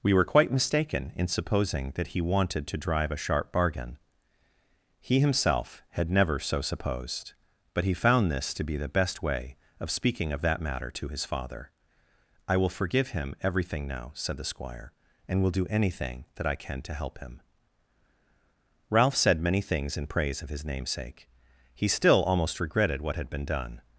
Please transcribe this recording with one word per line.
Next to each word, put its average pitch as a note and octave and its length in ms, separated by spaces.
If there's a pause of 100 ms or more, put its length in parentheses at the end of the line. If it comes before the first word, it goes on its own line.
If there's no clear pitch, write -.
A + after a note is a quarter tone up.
We G#2 100
were F#2 120
quite - 280
mistaken D2+ 640
in F2+ 120
supposing F2 680
that E2+ 120
he F2+ 140
wanted F2 460
to F#2 100
drive D#2 340
a D2+ 60
sharp - 340
bargain." C#2 460 (1040)
He C3 200
himself E2 600 (100)
had E2+ 200
never F2 280
so - 200
supposed, - 760 (400)
but F2+ 120
he F#2 80
found A#2 360
this C2+ 240
to D#2 120
be D2+ 100
the C#2+ 140
best - 340
way B1+ 320 (240)
of - 100
speaking - 440
of D2 80
that E2 200
matter B1+ 300
to - 180
his C#2 160
father. B1 460 (760)
"I F#2+ 80
will F#2 200
forgive B2 340
him C#2 320
everything F2 460
now," C2 260
said - 240
the D2 120
Squire, A#1+ 440 (340)
"and F#2+ 140
will F#2+ 100
do F2+ 160
anything F2 580 (100)
that D#2+ 120
I C#2+ 80
can C2+ 280
to D2 100
help C#2+ 260
him." B1+ 220 (1500)
Ralph A#2+ 260
said E2 260
many F2+ 200
things C#2+ 360
in C#2+ 100
praise D2 340
of C#2+ 80
his D2 160
namesake. C2 640 (460)
He G#2 120
still B2 360
almost F2+ 360
regretted D#2+ 420
what D2 160
had C#2 120
been C#2+ 160
done. B1+ 360 (160)